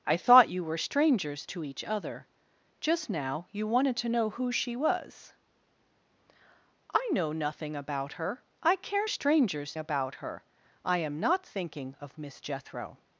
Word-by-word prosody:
"I 155 - +3
thought 245 +6 +10
you 180 0 -3
were 160 0 -3
strangers 185 - +1
to 175 -4 -6
each 140 -2 -7
other. 215 -1 -5 0.5
Just 320 0 0
now, 155 +3 -3
you 210 +1 -3
wanted 250 +3 +3
to 240 -1 -1
know 230 -2 +1
who 245 +2 -2
she 240 0 -1
was." 290 +6 -2 1.6
"I - - +2
know 170 - +1
nothing 155 0 -4
about 140 -1 -4
her. 170 - -4 0.2
I 340 +3 +6
care 405 +2 -1
strangers 235 - +1
about 140 -4 -2
her. - - -9 0.4
I 180 0 +2
am 155 -2 -3
not 370 - +2
thinking 150 -8 -7
of 145 +1 -13
Miss 145 -3 -11
Jethro." 135 -2 -7
175 Hz, 155 wpm, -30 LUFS, -, 1.6 s, thought